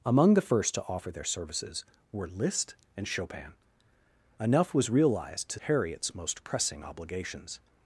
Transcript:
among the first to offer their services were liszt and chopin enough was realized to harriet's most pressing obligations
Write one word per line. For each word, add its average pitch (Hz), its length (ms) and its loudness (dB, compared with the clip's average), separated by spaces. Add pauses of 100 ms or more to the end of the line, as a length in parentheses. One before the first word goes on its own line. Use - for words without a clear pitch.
among 143 300 8
the 196 80 8
first 110 340 2
to - 120 -4
offer 90 240 -6
their 80 120 -10
services - 640 -8 (260)
were 98 160 -6
liszt 101 480 -2 (220)
and 101 100 -6
chopin 78 460 -8 (840)
enough 127 340 2
was 131 160 2
realized 113 600 2
to - 120 -8
harriet's 101 540 -2
most 85 300 -8
pressing - 380 -4
obligations 80 760 -10 (260)